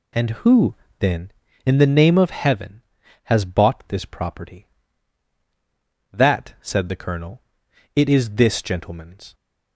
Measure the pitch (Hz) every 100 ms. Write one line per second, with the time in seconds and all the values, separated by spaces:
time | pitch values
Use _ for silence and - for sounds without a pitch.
0 | _ 117 117 113 233 254 127 - _ _
1 | 95 85 92 _ _ _ - 135 143 143
2 | 156 180 180 - 143 113 95 104 _ _
3 | _ _ _ 113 92 107 107 - - 98
4 | - - 87 - 85 95 _ _ _ _
5 | _ _ _ _ _ _ _ _ _ _
6 | _ 101 139 117 - - - 101 90 95
7 | - 85 85 123 _ _ _ _ _ -
8 | 143 139 113 104 117 - - 90 - 85
9 | 82 92 - _ _ _ _